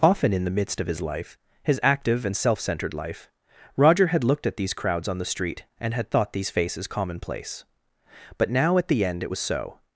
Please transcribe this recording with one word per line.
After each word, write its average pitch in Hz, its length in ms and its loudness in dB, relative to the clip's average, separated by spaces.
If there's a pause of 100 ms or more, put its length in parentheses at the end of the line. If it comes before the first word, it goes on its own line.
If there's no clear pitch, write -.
Often 151 320 4
in 92 120 0
the 90 60 0
midst 98 300 -2
of 87 60 -2
his 90 140 -4
life, 78 360 -6 (260)
his 139 200 0
active 123 420 0
and 98 100 -2
self 113 240 0
centered 82 340 -4
life, 80 360 -10 (480)
Roger 180 300 6
had 160 160 0
looked 127 240 2
at 98 100 -2
these 95 160 -2
crowds 87 340 -2
on 92 120 -4
the 90 60 -4
street - 400 -6 (140)
and 113 140 -4
had 120 160 -6
thought 113 240 0
these 98 160 -4
faces 87 380 -2
commonplace. 85 800 -8 (720)
But 95 120 0
now 151 280 2
at 175 100 0
the 117 160 2
end 87 200 -2
it - 80 -6
was 92 100 -4
so. 60 400 -4 (160)